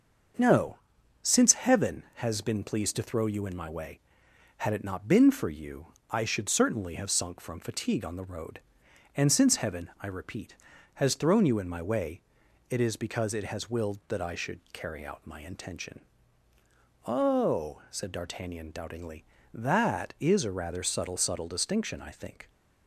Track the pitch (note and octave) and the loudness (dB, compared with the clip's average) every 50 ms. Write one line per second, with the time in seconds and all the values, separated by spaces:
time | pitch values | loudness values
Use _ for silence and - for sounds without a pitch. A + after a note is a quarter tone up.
0 | _ _ _ _ _ _ _ - B3 B3 F3 A2 E2 C#2+ - _ _ _ _ _ | _ _ _ _ _ _ _ 4 6 8 8 6 6 0 -6 _ _ _ _ _
1 | _ _ _ _ - - - - B3+ - - - - - C4 G#3+ C3+ F#2 D#2 D2 | _ _ _ _ 0 4 6 8 8 8 6 4 6 4 6 6 4 0 -2 -6
2 | - - _ - - A#2 A2 G2+ G#2 B2 A2 G#2 F#2 - - A2 G#2 - - - | -12 -16 _ -4 -2 -2 -2 -2 0 0 0 0 0 -2 -2 0 0 0 -2 -2
3 | G#2+ - - A2+ A2 A2 G#2 G#2 G2+ G2 F2+ F2 E2 D#2 D#2+ E2 D#2+ D2+ - _ | -4 0 0 0 0 0 -2 -2 -4 -4 -6 -6 -8 -6 -8 -8 -8 -10 -12 _
4 | _ _ _ _ _ _ _ _ _ _ _ - - A2 G#2+ - - G2 F#2+ - | _ _ _ _ _ _ _ _ _ _ _ -4 -2 -2 -2 -2 -2 -4 -6 -6
5 | G2 A2 E3 A#3 C4+ C#4 C4 - - F2 D2+ D2+ D#2 C#2+ C#2 D2 E2+ - _ _ | 2 4 8 8 8 8 8 4 -4 -4 -4 -6 -10 -10 -10 -12 -14 -18 _ _
6 | _ _ - A2+ A2+ A2+ - - G#2 - - - B3+ C#4 E3+ A2+ F#2+ F2 E2 G2 | _ _ -2 -2 -2 0 -2 -2 -2 -2 2 2 2 2 2 -4 -4 -6 -6 -6
7 | G2+ G2 - - F#2+ F2 F2 - - - E2 E2+ - - - - - - G#3+ B2+ | -4 -2 0 -2 -2 -4 -10 -12 -12 -12 -12 -10 -10 -8 -8 -6 -2 -2 -2 -2
8 | F#2 D#2+ F2 F#2 F#2 F#2 F2+ E2 D#2+ - - - _ _ _ _ _ _ - - | -2 -6 -8 -8 -8 -8 -8 -10 -10 -10 -12 -18 _ _ _ _ _ _ -20 -20
9 | _ _ _ - C#3+ D3 C#3+ - C4+ B3+ - - - A2 F2 F2 E2+ - - _ | _ _ _ 2 4 4 6 6 6 6 6 4 0 -2 -2 -4 -10 -10 -12 _
10 | - G2+ F#2 F2+ - - - A2+ - - - _ - - - - - _ _ - | -10 -8 -8 -8 -12 -10 -10 -10 -10 -12 -18 _ -20 -20 -20 -20 -20 _ _ 0
11 | C#3+ C3 - - C#3+ D#3 F#3+ A#3 G#3 C#3+ A#2 G#2 F#2+ F2+ F2 E2+ E2+ F#2 A2+ A2 | 2 2 2 4 4 4 6 6 6 6 4 2 0 -4 -6 -6 -2 -2 -2 -2
12 | F2 D2+ E2 - _ _ _ _ _ _ _ _ _ _ C3 A#2+ B2 A2+ G#2+ - | -2 -4 -8 -12 _ _ _ _ _ _ _ _ _ _ 0 2 2 0 0 -2
13 | A#2 G#2+ - A#2+ A2+ G#2 G#2+ G#2+ G2 - A2 G#2 - G2+ A#2 A#2 A2 G#2 G2+ G2+ | -6 -4 -2 -2 -2 0 -2 -4 -4 -6 -6 -8 -6 -2 -2 -2 0 -2 -4 -8
14 | _ _ A2+ F#2+ F2 F2 F2 - - - F2+ F2+ _ _ - - - E2 D#2+ D2 | _ _ -4 -4 -4 -6 -6 -6 -8 -8 -10 -12 _ _ -14 -10 -8 -8 -8 -8
15 | D2 C#2+ C#2+ - _ E2 D#2 D#2 D2+ F2+ F#2 - - G2 F2 D#2 - - - - | -10 -12 -12 -12 _ -16 -14 -14 -12 -12 -12 -10 -10 -12 -10 -10 -12 -12 -14 -18
16 | _ _ _ _ _ _ _ _ _ _ _ _ _ _ _ _ _ _ _ _ | _ _ _ _ _ _ _ _ _ _ _ _ _ _ _ _ _ _ _ _
17 | _ - A#3 C4+ C#4 C#4 C4+ C4 A#3+ F3 B2 F2 D2+ D2+ C#2+ - - - - - | _ -4 0 2 2 2 4 4 4 2 2 0 -2 -6 -10 -14 -20 -12 -10 -8
18 | - F#2 F2+ F2 F2 F2 - - F#2 F2+ F2 E2 D#2+ D#2+ D#2+ E2+ E2+ F2 E2+ E2 | -8 -6 -6 -6 -6 -6 -8 -8 -8 -8 -8 -8 -10 -10 -10 -10 -10 -10 -10 -10
19 | F2 D#2+ D#2 D#2 _ _ _ _ _ _ - - A2+ C3 E3 G#3+ A#3+ F3 G#2+ F2 | -10 -12 -12 -14 _ _ _ _ _ _ -12 -6 0 2 2 4 4 2 0 -2
20 | F#2+ - - _ C3+ D#3 G3+ G#3 C3+ G2+ F#2 F#2 E2+ E2+ E2 F2+ F2 - - - | -6 -10 -8 _ 2 2 2 2 2 -2 -4 -4 -4 -4 -6 -4 -4 -2 -2 -2
21 | F2+ F2+ F2+ F2 - - F2+ E2+ E2 E2 F2 F2 - - F#3 A3 G#3+ - - C#2 | -4 -4 -2 -2 -2 -2 -2 -4 -6 -6 -4 -4 -2 0 -2 -2 -2 -4 -8 -10
22 | C2+ C#2 - - - - - _ - _ _ _ _ _ _ _ _ | -12 -14 -14 -12 -14 -14 -14 _ -20 _ _ _ _ _ _ _ _